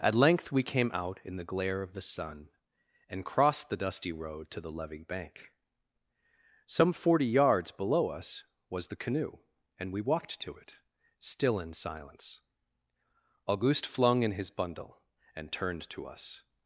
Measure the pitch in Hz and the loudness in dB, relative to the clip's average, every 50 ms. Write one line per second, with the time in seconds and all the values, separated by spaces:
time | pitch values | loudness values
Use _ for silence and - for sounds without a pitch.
0 | - 107 107 117 135 156 175 170 - - 143 135 131 - - 131 120 117 - 90 | 4 4 6 8 8 8 6 4 0 0 0 0 0 2 2 2 2 2 0 -2
1 | 90 90 95 - - - 92 92 85 - 95 92 92 95 95 98 98 90 90 95 | -4 -4 -6 -8 -10 -8 -8 -8 -6 -4 -2 -2 0 0 -2 -2 -6 -6 -8 -6
2 | - - - - 82 78 76 76 73 73 _ _ _ _ _ _ _ _ _ _ | -4 -4 -4 -4 -6 -8 -10 -14 -18 -20 _ _ _ _ _ _ _ _ _ _
3 | _ _ 98 95 92 - - - 139 147 147 - - _ 107 90 98 95 - - | _ _ -8 -8 -8 -2 4 4 4 6 4 2 -2 _ -4 -2 -2 -4 -2 -4
4 | - 90 82 80 80 78 78 78 78 _ - - 80 80 78 80 78 76 78 78 | -6 -6 -6 -6 -8 -8 -8 -10 -12 _ -10 -8 -8 -8 -6 -6 -8 -8 -10 -12
5 | 80 - 90 92 85 - _ - - - _ _ _ _ _ _ _ _ _ _ | -10 -8 -8 -8 -8 -10 _ -20 -20 -20 _ _ _ _ _ _ _ _ _ _
6 | _ _ _ _ _ _ _ _ _ _ _ _ _ - - - 165 180 170 - | _ _ _ _ _ _ _ _ _ _ _ _ _ -2 4 4 4 4 4 2
7 | - 170 165 156 139 117 110 135 143 135 113 92 85 - - - 98 104 143 175 | 4 4 4 4 4 4 4 6 6 6 6 4 2 -4 -6 -6 -2 0 2 2
8 | 143 85 73 80 - - - - - _ _ _ _ _ 92 90 90 - 104 _ | 0 0 -4 -6 -6 -6 -8 -8 -12 _ _ _ _ _ -6 -6 -6 -6 -10 _
9 | - 120 123 156 139 - - - _ _ _ _ _ _ _ _ 98 95 90 104 | -4 -4 -2 -2 -4 -6 -8 -16 _ _ _ _ _ _ _ _ -8 -6 -4 -4
10 | 107 123 151 165 - - - - - - - - - - - _ _ _ _ _ | 0 0 0 0 -2 -8 -12 -10 -10 -12 -12 -14 -20 -20 -20 _ _ _ _ _
11 | _ _ _ _ - - - - 139 131 110 98 82 82 85 - - 85 80 78 | _ _ _ _ -6 -6 -2 2 2 2 2 0 -4 -4 -6 -4 -4 -4 -6 -8
12 | 73 69 - - - - - - _ _ _ _ _ _ _ _ _ _ _ _ | -12 -16 -14 -10 -10 -10 -10 -12 _ _ _ _ _ _ _ _ _ _ _ _
13 | _ _ _ _ _ _ _ _ _ - 101 95 110 131 147 - - - - - | _ _ _ _ _ _ _ _ _ -2 0 2 4 2 2 2 0 -2 2 4
14 | 127 120 123 127 117 110 98 90 98 - _ - 92 87 82 - - - - _ | 6 6 6 6 2 2 0 -2 -6 -6 _ -4 -4 -4 -4 -10 -12 -14 -18 _
15 | _ _ _ _ _ _ _ 78 78 76 - - 95 92 87 80 78 _ - - | _ _ _ _ _ _ _ -12 -8 -8 -6 -4 -2 -4 -4 -4 -8 _ -10 -10
16 | 67 65 71 - - - - - _ _ _ _ _ | -10 -10 -10 -8 -8 -8 -10 -12 _ _ _ _ _